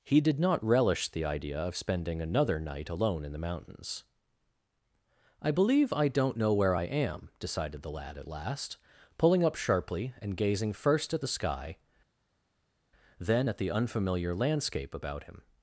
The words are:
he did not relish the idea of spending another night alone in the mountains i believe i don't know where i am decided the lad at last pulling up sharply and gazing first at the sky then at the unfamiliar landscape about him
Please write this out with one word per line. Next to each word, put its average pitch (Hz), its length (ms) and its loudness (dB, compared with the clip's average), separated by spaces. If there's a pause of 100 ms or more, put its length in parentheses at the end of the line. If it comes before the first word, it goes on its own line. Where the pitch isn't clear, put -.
he 147 180 4
did 147 180 2
not 175 240 0
relish 110 460 4
the 80 160 -4
idea 73 320 -4
of 87 180 -4
spending 85 460 -2
another 87 380 0
night 76 300 -8
alone 87 340 -2
in 73 100 -8
the 76 40 -8
mountains - 680 -8 (1400)
i 151 80 0
believe 240 420 4
i 147 140 2
don't 131 300 2
know 110 160 4
where 95 220 4
i 87 100 2
am 98 540 -2
decided 76 440 -6
the 78 80 -8
lad 73 260 -8
at 71 120 -12
last 92 500 -8 (400)
pulling 175 260 6
up 160 120 2
sharply 98 640 0
and 101 180 -4
gazing 104 360 2
first 147 380 2
at 160 100 -2
the 139 80 -4
sky 71 500 -4 (1400)
then 113 300 2
at 107 120 -2
the 92 120 0
unfamiliar 92 640 0
landscape 120 600 -2
about 71 300 -8
him - 200 -18 (180)